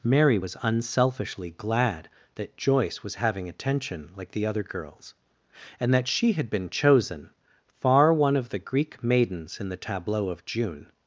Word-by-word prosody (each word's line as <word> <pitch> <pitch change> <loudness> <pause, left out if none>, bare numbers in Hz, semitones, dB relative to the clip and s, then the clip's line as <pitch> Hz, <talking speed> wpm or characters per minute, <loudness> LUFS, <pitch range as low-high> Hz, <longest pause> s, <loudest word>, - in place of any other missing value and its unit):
Mary 135 -1 +5
was 95 -2 -5
unselfishly 115 -4 0
glad 110 0 -1 0.3
that - - -9
Joyce 135 -3 +1
was 100 - -7
having 100 -6 -1
attention 95 - -4
like 95 -1 -11
the 105 +1 -2
other 110 -1 -2
girls - - -11 0.7
and 125 +1 +2
that 130 -1 +3
she 230 - +3
had 150 - -3
been 95 -5 -3
chosen 125 - +3 0.5
far 140 +5 +6
one 145 -2 +3
of 125 -4 -2
the 100 - -4
Greek 130 - -3
maidens 120 -10 0
in 95 - -6
the 90 - -6
tableau 100 +2 -3
of 90 - -7
June. 105 -11 -4
115 Hz, 165 wpm, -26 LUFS, 95-130 Hz, 0.7 s, far